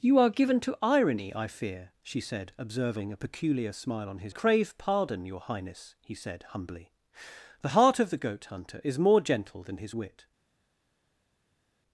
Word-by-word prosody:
"You 265 +2 +7
are 245 -2 +8
given 260 +2 +4
to 260 +2 -3
irony, 150 - +3
I 110 0 -3
fear," 95 -5 -9
she - - -6
said, 95 +1 -8
observing 115 -4 -4
a 100 - -15
peculiar 135 -10 -2
smile 110 0 -6
on 95 - -10
his 100 +1 -13
crave 220 - +2
pardon, 195 - -1
your 95 -1 -11
highness," 95 -1 -10
he - - -12
said, - - -10
humbly 90 -2 -11 0.7
"The - - -3
heart 255 +4 +8
of 230 -6 +2
the - - -3
goat 105 -6 -6
hunter 95 -2 -13
is 140 0 -2
more 205 +3 +7
gentle 105 - -2
than 95 0 -11
his 110 +1 -11
wit. 115 -4 -10
115 Hz, 170 wpm, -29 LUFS, -, 0.7 s, are